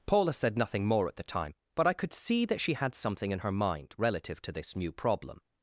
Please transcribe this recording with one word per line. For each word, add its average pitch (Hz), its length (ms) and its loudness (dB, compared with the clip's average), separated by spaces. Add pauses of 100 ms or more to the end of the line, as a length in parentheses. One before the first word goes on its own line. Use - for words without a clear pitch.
Paula 190 280 4
said 110 240 0
nothing 104 280 0
more 104 220 4
at - 80 -6
the 87 80 -10
time, 78 300 -2 (220)
but 165 120 4
I 180 60 4
could - 200 -4
see 233 320 0
that 226 160 -2
she 165 120 0
had 135 220 -2
something 101 360 -2
in 98 80 0
her 98 140 -2
mind 92 460 -2
relative 101 460 -2
to - 80 -8
this 80 240 -8
new 87 160 -2
problem. - 480 -2 (240)